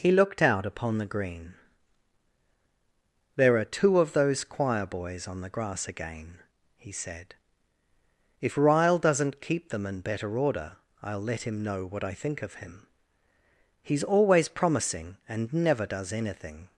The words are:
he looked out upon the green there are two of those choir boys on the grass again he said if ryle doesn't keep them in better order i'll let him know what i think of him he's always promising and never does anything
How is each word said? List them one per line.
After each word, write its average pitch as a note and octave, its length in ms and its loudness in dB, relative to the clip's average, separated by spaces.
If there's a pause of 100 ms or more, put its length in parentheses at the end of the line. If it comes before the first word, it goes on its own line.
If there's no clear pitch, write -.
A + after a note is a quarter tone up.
he F3+ 100 6
looked G3 300 4
out G2+ 240 4
upon A2 320 -2
the G#2+ 80 -2
green F2+ 480 -8 (1800)
there B2+ 220 6
are G#2+ 80 0
two F#3+ 360 4
of D#3 140 2
those C#3+ 320 2
choir A#2 420 0
boys F2+ 400 -8
on F#2 140 -8
the F#2 80 -8
grass G2+ 400 -6
again E2 500 -12 (380)
he G2+ 160 -16
said F2 420 -12 (1040)
if B2 160 -2
ryle D#3+ 420 6
doesn't C#3+ 420 0
keep - 300 -4
them G2+ 140 -4
in G2 140 -6
better G#2+ 400 -4
order F#2 380 -2 (260)
i'll G2+ 180 -6
let A2+ 220 -6
him G#2+ 220 -6
know G2 200 -4
what G2 200 -6
i F#2+ 100 -6
think D3 280 -6
of G2+ 200 -10
him G2 240 -18 (960)
he's D3 220 -2
always G3 420 6
promising G2+ 680 -2 (100)
and A2+ 260 -4
never D#3 320 2
does G2 280 -6
anything F#2 540 -8 (100)